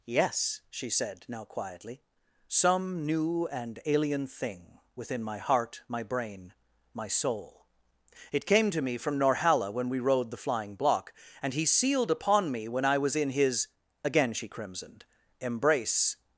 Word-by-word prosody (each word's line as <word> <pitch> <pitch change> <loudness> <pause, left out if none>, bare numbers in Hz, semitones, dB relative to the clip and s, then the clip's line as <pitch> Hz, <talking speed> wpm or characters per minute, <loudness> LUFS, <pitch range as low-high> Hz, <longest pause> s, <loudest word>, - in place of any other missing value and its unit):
"Yes," 430 -1 +1
she - - -7
said, - - 0
now - - -10
quietly. - - -10 0.5
"Some 180 -2 +3
new 160 +2 -1
and 115 -2 -8
alien 145 -2 0
thing 90 -9 -9 0.2
within 125 -3 -6
my 105 -1 -7
heart, 115 +2 0
my 120 -1 -4
brain, 105 -6 -7 0.4
my - - -7
soul. - - -1 0.7
It 145 - -2
came 210 +1 +5
to 160 -4 -1
me 125 -3 -2
from 145 +3 -3
Norhala 135 -5 +3
when 125 +2 -3
we 130 +1 -2
rode 125 -2 +1
the 120 - -9
flying 105 -3 -4
block, - - 0 0.3
and 140 -1 -3
he 155 +3 -1
sealed 255 - +5
upon 200 0 +2
me 115 -3 -5
when 130 +3 -2
I 140 +1 +4
was 140 +1 0
in 145 -3 0
his" 130 -4 +2 0.4
again 140 -8 +3
she 110 0 -5
crimsoned, 95 -5 -11 0.4
"embrace." 120 -2 +3
135 Hz, 160 wpm, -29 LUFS, 115-155 Hz, 0.7 s, came